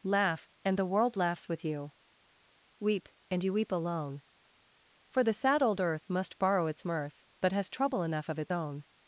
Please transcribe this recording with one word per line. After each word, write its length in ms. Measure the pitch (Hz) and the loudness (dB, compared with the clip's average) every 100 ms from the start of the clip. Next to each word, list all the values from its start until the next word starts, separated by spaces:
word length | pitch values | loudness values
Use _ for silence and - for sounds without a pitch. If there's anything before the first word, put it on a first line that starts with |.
Laugh, 460 | 185 196 196 160 - _ | 0 2 2 -2 -8 _
and 140 | 190 190 | 0 0
the 60 | |
world 340 | 185 196 240 202 | 2 2 2 2
laughs 320 | 175 175 - | 0 -2 -6
with 160 | 165 | -4
you; 260 | 160 147 143 _ _ _ _ _ _ _ _ _ | -4 -4 -8 _ _ _ _ _ _ _ _ _
Weep, 300 | 208 202 - _ _ | 0 0 -4 _ _
and 140 | 180 | -2
you 100 | 190 | 0
weep 200 | 202 220 | 0 0
alone; 500 | 180 170 170 147 139 _ _ _ _ _ _ _ _ _ | -2 -2 -4 -4 -8 _ _ _ _ _ _ _ _ _
For 160 | 262 | 0
the 80 | 226 | 2
sad 280 | 208 269 294 | 2 2 4
old 200 | 247 196 | 2 2
earth 280 | 180 156 - | 0 -2 -2
must 300 | 185 185 - | -2 -2 0
borrow 280 | 190 196 160 | 2 2 0
its 180 | 151 | -2
mirth, 400 | 175 165 147 - _ _ | -4 -4 -4 -10 _ _
But 100 | 185 | 0
has 180 | 196 190 | 0 -4
trouble 340 | - 269 233 | -2 0 0
enough 260 | 165 156 151 | 0 -2 -2
of 100 | 160 | -6
its 160 | 151 | -2
own. 360 | 175 151 143 - _ | -2 -4 -8 -12 _